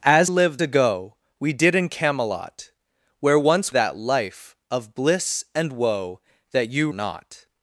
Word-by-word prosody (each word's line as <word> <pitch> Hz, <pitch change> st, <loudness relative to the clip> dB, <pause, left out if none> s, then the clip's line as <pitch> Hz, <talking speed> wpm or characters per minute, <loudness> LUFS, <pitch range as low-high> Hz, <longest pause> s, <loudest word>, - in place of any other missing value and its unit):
As 160 Hz, +5 st, +6 dB
lived 180 Hz, -4 st, +2 dB
ago 130 Hz, -, +1 dB, 0.2 s
We 150 Hz, +2 st, -1 dB
did 165 Hz, +5 st, +4 dB
in 185 Hz, -2 st, +2 dB
Camelot; 140 Hz, -9 st, -3 dB, 0.5 s
Where 145 Hz, +1 st, +4 dB
once 165 Hz, +6 st, +2 dB
that -, -, +2 dB
life 110 Hz, -3 st, -4 dB
of 120 Hz, -4 st, -5 dB
bliss 170 Hz, +7 st, 0 dB
and 155 Hz, -3 st, -2 dB
woe, 100 Hz, -7 st, -3 dB, 0.3 s
That 115 Hz, -, 0 dB
you 150 Hz, +2 st, 0 dB
not. 105 Hz, -, -9 dB
145 Hz, 140 wpm, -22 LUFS, 115-160 Hz, 0.5 s, As